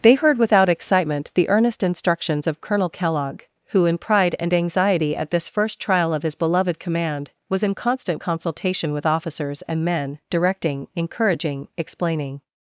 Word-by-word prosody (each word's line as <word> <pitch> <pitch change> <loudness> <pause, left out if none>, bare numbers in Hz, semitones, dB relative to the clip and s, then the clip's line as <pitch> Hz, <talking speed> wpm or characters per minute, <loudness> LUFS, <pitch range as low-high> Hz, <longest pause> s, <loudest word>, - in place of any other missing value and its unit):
They 230 +3 +9
heard 295 -1 +4
without 205 -5 +6
excitement 165 -4 +1
the 180 - +3
earnest 220 +2 +3
instructions 170 -4 0
of 155 -1 -2
Colonel 205 -4 0
Kellogg, 155 -5 -3 0.2
who, 190 -4 +3
in 170 0 +2
pride 195 -2 +2
and 170 +1 -2
anxiety 175 -2 +2
at 155 - -5
this 170 -1 +1
first 210 0 -1
trial 175 -4 +2
of 150 - -2
his 160 -2 -2
beloved 175 0 +1
command, 165 -5 -3 0.2
was 190 +2 0
in 200 -1 0
constant 240 -8 -2
consultation 165 -1 -2
with 150 +2 -4
officers 155 -2 -2
and 165 0 -3
men, 145 -4 -2
directing, 170 -5 -1
encouraging, 170 -5 -1
explaining. 150 -4 -3
170 Hz, 160 wpm, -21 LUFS, 155-190 Hz, 0.2 s, They